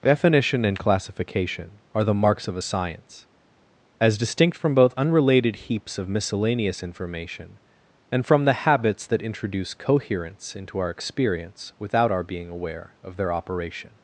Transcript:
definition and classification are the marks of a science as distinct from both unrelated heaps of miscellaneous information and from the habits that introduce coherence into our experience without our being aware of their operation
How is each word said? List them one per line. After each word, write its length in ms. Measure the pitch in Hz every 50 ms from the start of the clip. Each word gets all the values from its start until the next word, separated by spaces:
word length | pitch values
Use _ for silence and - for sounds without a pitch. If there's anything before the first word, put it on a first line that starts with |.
definition 640 | - 131 147 - - 170 160 139 127 - - 123 113
and 140 | 104 98 -
classification 1000 | - 104 98 95 - - - - 92 - - 101 92 90 - - 87 90 101 - _ _ -
are 100 | 107 107
the 100 | 107 104
marks 340 | 101 104 104 104 - -
of 100 | - 90
a 40 | 90
science 680 | - - - 95 90 87 82 - _ _ - - - _ _ _ _ _ _ _ _ _ _ _ _ _ _ _
as 180 | 113 113 107 104
distinct 380 | 117 - - - 165 175 -
from 180 | - - 156 139
both 200 | 131 127 123 -
unrelated 640 | 131 139 156 165 160 143 131 131 127 117 117 101
heaps 420 | - - - 120 107 _ - - -
of 100 | 92 92
miscellaneous 720 | 98 107 - - - 101 107 113 120 120 107 95 87 -
information 760 | - 87 85 - 92 87 85 85 85 85 - - 85 92 101 - _ _ _ _ _ _ _ _ _ _
and 140 | 135 127 117
from 200 | - 156 143 143
the 200 | 139 123 - -
habits 420 | 156 147 131 113 110 101 - -
that 160 | - 117 107
introduce 500 | - 113 104 - - 101 95 95 92 -
coherence 840 | - _ - - 139 143 - - 107 90 85 82 101 _ - - -
into 220 | 95 95 - - 98
our 120 | 92 87
experience 840 | 85 - - - - - 131 110 90 82 85 90 - - - - _ _
without 320 | 107 98 - 117 117 113
our 120 | 98 92
being 260 | 87 90 92 87 87 87
aware 480 | 87 87 87 85 80 82 - - _ _
of 140 | - 92 92
their 160 | 95 98 87
operation 600 | 85 85 - - 92 87 85 82 - - - - _ _